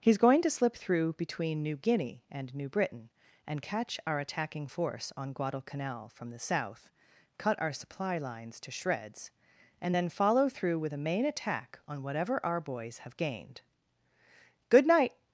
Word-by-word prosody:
He's 225 -2 +7
going 245 +8 +8
to 335 - +3
slip 245 -5 +2
through 165 -3 +1
between 160 -1 -3
New 150 0 -3
Guinea 175 - 0
and 135 -2 -9
New 140 0 -5
Britain 130 - -1 0.4
and 150 -2 -5
catch 220 +9 -3
our 150 -2 +1
attacking 150 0 -4
force 165 +4 -4
on 135 0 -6
Guadalcanal 135 -3 -6
from 120 0 -13
the 120 - -12
south? 115 0 -3 0.5
Cut 215 0 +1
our 160 -2 -1
supply 185 +5 -4
lines 115 -5 -9
to - - -12
shreds, - - -4 0.5
and 180 0 0
then 175 0 +2
follow 220 - +5
through 175 -9 -1
with 155 -1 -3
a 145 - -6
main 165 - 0
attack 295 -1 -3
on 145 -2 -8
whatever 165 - -1
our 170 0 +1
boys 120 -7 -8
have 125 - -15
gained. 145 -10 -5 1.1
Good 255 +4 +10
night! 325 -6 +6
155 Hz, 170 wpm, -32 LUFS, 135-200 Hz, 1.1 s, Good